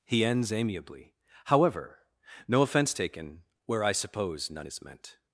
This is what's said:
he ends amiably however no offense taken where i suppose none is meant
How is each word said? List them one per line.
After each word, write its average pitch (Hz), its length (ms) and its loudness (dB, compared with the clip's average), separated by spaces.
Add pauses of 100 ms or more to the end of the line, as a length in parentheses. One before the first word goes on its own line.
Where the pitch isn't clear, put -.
he 113 220 2
ends 117 260 0
amiably 90 640 -6 (300)
however 139 540 2 (480)
no 123 140 4
offense 143 320 2
taken 82 520 -8 (200)
where 110 180 -2
i 104 100 2
suppose 90 580 -4
none 76 160 -10
is - 160 -14
meant - 380 -20 (140)